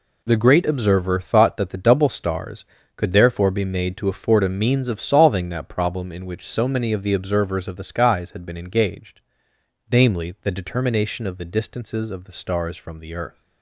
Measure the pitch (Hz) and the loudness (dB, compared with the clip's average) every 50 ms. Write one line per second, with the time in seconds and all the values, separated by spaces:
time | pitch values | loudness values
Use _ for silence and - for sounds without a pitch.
0 | _ _ _ _ _ 113 117 110 107 123 139 175 175 - 147 131 110 104 98 95 | _ _ _ _ _ 0 0 4 6 6 6 6 4 0 -2 0 2 4 2 4
1 | 90 92 92 92 - - - 95 90 87 - - 101 - - 95 95 120 127 147 | 2 0 -2 -2 -2 2 4 6 6 4 4 -2 -4 -4 -4 0 4 4 4 4
2 | 151 131 - - - 85 80 85 - - 104 - - _ _ _ _ _ _ - | 4 0 0 -2 -4 -4 -4 -4 -8 -10 -14 -16 -16 _ _ _ _ _ _ -4
3 | - 92 92 101 113 127 - - 101 98 95 101 98 95 92 90 90 92 90 - | -4 2 6 6 6 6 4 2 0 2 2 0 -4 -2 -2 -2 -2 -2 -4 -2
4 | 104 98 92 - - - 113 107 98 92 95 98 107 120 135 135 127 123 110 - | -4 -4 -4 -2 0 2 4 4 4 0 0 0 0 0 0 0 -2 -4 -6 -6
5 | - - 139 147 165 151 110 92 87 87 85 82 - _ - - 87 90 87 92 | -2 2 4 6 6 6 4 0 -2 -4 -6 -8 -10 _ -4 -2 -2 -2 -2 -4
6 | 90 92 85 90 92 92 90 - - - - - 120 131 135 127 120 113 107 101 | -8 -8 -8 -10 -8 -8 -10 -10 -10 -6 -2 0 0 0 0 -2 0 0 -2 -2
7 | 98 101 98 95 95 98 104 104 104 95 95 95 90 104 90 98 95 - - - | 0 0 0 0 0 0 0 0 2 0 -2 -4 -4 -6 -10 -10 -12 -8 0 2
8 | 120 123 107 90 87 - - 90 87 87 85 85 87 90 92 113 110 92 90 - | 2 2 2 0 -4 -8 -12 -12 -12 -10 -10 -10 -10 -2 0 0 0 0 -2 -10
9 | - - _ _ _ _ _ _ _ _ _ _ _ _ _ _ _ _ 120 123 | -18 -20 _ _ _ _ _ _ _ _ _ _ _ _ _ _ _ _ 2 4
10 | 127 123 95 85 82 87 92 _ _ 101 92 92 87 - - 123 131 127 117 107 | 4 4 2 0 -4 -6 -10 _ _ -6 -6 -6 -10 -6 -6 -4 -2 0 0 0
11 | 107 107 - - 117 98 92 92 90 87 92 107 107 - - 123 113 - - 110 | -2 -2 -4 -6 -6 -6 -6 -6 -10 -4 -4 -4 -4 -4 -10 -12 -10 -6 -6 -6
12 | 110 110 98 92 90 - - - - - 90 87 85 82 82 - _ - 80 80 | -6 -6 -8 -10 -12 -12 -12 -10 -6 -4 -2 -2 -2 -4 -8 -10 _ -14 -14 -12
13 | 80 80 82 85 85 - _ _ _ _ _ _ | -12 -10 -8 -8 -8 -8 _ _ _ _ _ _